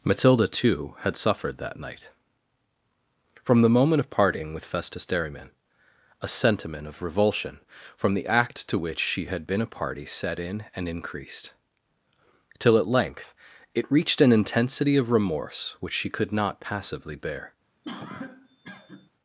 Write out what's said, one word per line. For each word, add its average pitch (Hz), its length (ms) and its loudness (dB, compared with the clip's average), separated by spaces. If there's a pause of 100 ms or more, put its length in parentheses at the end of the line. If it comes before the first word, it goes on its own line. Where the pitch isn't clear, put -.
Matilda, 117 440 4
too, 73 540 0
had 95 140 -2
suffered - 440 -2
that - 200 -10
night. - 300 -14 (1300)
From 120 180 6
the 117 80 8
moment 143 300 6
of - 120 -2
parting 82 440 2
with 80 100 -8
Festus - 420 -6
Derriman 73 440 -4 (720)
a - 60 -6
sentiment 82 580 0
of 76 160 -12
revulsion 87 580 0 (360)
from 101 180 0
the 98 120 -2
act 120 420 0
to 110 100 -2
which 82 220 -4
she - 280 -4
had 90 200 -6
been 98 140 0
a 113 40 0
party 71 380 -6
set 85 340 -4
in 95 280 -6 (100)
and 92 100 -4
increased, - 680 -10 (1040)
till 113 200 6
at 98 80 2
length 113 480 -2 (400)
it - 160 -2
reached - 300 2
an 127 140 8
intensity 123 640 2
of 120 140 0
remorse 90 680 0
which - 140 -8
she - 160 -4
could 90 200 -4
not 104 300 -2
passively 78 560 -8
bear. 71 380 -10 (1700)